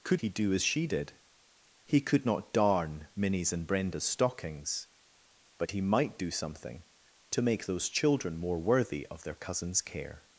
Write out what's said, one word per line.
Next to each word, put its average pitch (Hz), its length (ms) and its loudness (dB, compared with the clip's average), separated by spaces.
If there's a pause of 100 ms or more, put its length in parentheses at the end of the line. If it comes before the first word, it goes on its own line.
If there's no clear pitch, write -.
Could - 180 2
he 117 140 -2
do 101 240 2
as 92 100 2
she 160 240 0
did? 73 260 -2 (720)
He 143 160 4
could 139 240 2
not 101 280 0
darn 85 600 2
Minnie's 95 380 0
and 85 160 -4
Brenda's 95 360 0
stockings, 80 840 -2 (680)
but 85 140 -2
he 101 100 -2
might 107 360 2
do 87 140 -4
something 76 520 -8 (480)
to - 100 0
make 117 240 2
those 90 240 -2
children 127 480 0
more 87 220 -2
worthy 101 480 2
of - 160 -14
their 76 120 -8
cousin's 90 460 -4
care. 73 460 -10 (120)